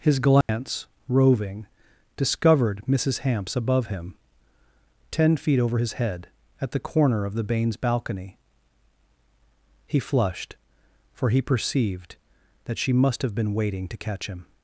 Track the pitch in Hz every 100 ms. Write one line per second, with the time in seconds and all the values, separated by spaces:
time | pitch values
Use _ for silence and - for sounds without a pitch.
0 | 156 135 131 139 - 110 135 - - _
1 | - 127 135 120 98 98 110 _ _ _
2 | _ - 139 - 165 151 117 98 127 135
3 | 143 123 139 113 95 123 113 131 117 95
4 | 87 - _ _ _ _ _ _ _ _
5 | _ - 160 160 - 131 120 113 117 -
6 | 117 90 - _ _ _ 131 127 - 160
7 | 143 110 101 107 104 113 117 107 123 120
8 | - 95 92 - _ _ _ _ _ _
9 | _ _ _ _ _ _ _ _ _ 143
10 | - 131 98 92 - - _ _ _ _
11 | _ _ 127 127 - 127 - 139 110 90
12 | - - _ _ _ _ - 113 - 127
13 | 135 - 123 104 107 104 107 95 92 -
14 | - 98 - 90 - _